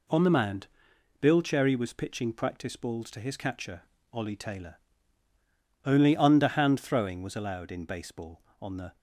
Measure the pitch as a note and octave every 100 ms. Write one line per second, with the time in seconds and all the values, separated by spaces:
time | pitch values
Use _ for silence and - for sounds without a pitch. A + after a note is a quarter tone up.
0 | _ D#3+ F3+ D#3 G#2 G2 - _ _ _
1 | _ _ C#3+ E3+ E3+ D3 C3+ B2+ A#2+ -
2 | D3+ - A#2 A2+ C3 - B2 - B2+ A#2
3 | A2+ - A#2 C#3 C#3 - - E2+ _ _
4 | _ A#2+ G#2+ G#2 A#2 G2 E2+ - _ _
5 | _ _ _ _ _ _ _ _ C#3 C#3
6 | D3 D#3+ D3 D3 C#3 - C#3+ C#3 - C3+
7 | G2+ F2+ F#2+ A2+ G#2 F#2 F2 F2+ D#2+ F2+
8 | - - E2 D#2+ _ _ G#2 F#2+ F2 _